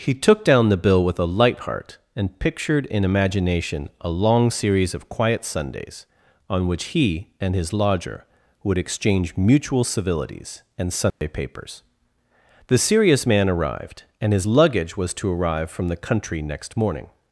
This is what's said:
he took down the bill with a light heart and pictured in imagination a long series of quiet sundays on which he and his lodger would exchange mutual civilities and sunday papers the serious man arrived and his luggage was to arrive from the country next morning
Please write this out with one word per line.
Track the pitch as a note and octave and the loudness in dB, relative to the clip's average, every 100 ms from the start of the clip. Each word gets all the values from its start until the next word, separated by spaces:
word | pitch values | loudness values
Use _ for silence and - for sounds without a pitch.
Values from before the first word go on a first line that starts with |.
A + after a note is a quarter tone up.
he | - | -2
took | B2+ - G#3+ | 2 4 4
down | E3 C3 A2+ | 6 6 6
the | F#2+ | 4
bill | G2+ F#2+ | 4 4
with | F2+ F2 | 2 0
a | F2 | -4
light | F#2+ A#2+ - | 2 2 2
heart | - G#1 - - _ | -8 -10 -10 -20 _
and | - G2 _ | -6 -6 _
pictured | E3 - - D3 C3 | -6 -4 -2 -2 -2
in | G#2+ | -2
imagination | F#2+ G2 G2 G2 F2+ F2 - D2+ C#2+ _ | 0 2 0 0 0 -2 -4 -8 -10 _
a | F2 | -6
long | E2+ G#2+ A#2 A#2+ | 0 2 4 2
series | - G#2+ G2 F2+ | 0 0 2 0
of | D2 - | -4 -12
quiet | - A2+ A#2 | -4 -2 -2
sundays | - - C#2 A1+ G1+ - - _ _ _ _ | -6 -6 -6 -10 -14 -18 -20 _ _ _ _
on | F#2 F2+ | -2 0
which | F2 - | -2 -4
he | E3+ A#2+ E2 - _ | 0 0 -2 -10 _
and | F#2+ | -4
his | F#2 D#2+ | -2 -2
lodger | G#2 G2+ F#2 B1+ G#1 _ _ _ _ | -2 0 0 -4 -14 _ _ _ _
would | G2+ F2+ | -2 -2
exchange | F2 - A2+ F#2+ F2 - | -2 -2 0 0 0 0
mutual | F#2+ C#3+ - C3 | 4 4 2 -2
civilities | A#2+ - F#2 D#2+ B1+ G1+ - - _ | -2 -2 -2 -4 -4 -12 -16 -20 _
and | - F2+ | -6 -6
sunday | - G#2 _ D2+ | -2 -2 _ -8
papers | - C2+ - - - _ _ _ _ _ _ _ _ | -6 -8 -10 -18 -20 _ _ _ _ _ _ _ _
the | _ B2 | _ 2
serious | - G#3+ G3+ C3+ B2 | 4 4 4 4 4
man | G#2 F#2+ | 4 4
arrived | F2 D2+ G1+ - - _ _ | 0 -2 -6 -12 -20 _ _
and | G#2+ | 0
his | G2+ G2 | 2 2
luggage | B2 E3 G#2+ E2 - | 4 4 2 -4 -4
was | F2+ | -6
to | - G2+ | -4 -4
arrive | F2 E2+ D#2+ D#2+ | 0 -2 -2 -6
from | - F2+ | -4 -4
the | E2+ | -4
country | - A2 - E2 | -4 -4 -2 -8
next | D2+ C#2+ - - | -6 -10 -8 -4
morning | A2 C#2+ - _ _ | -2 -4 -12 _ _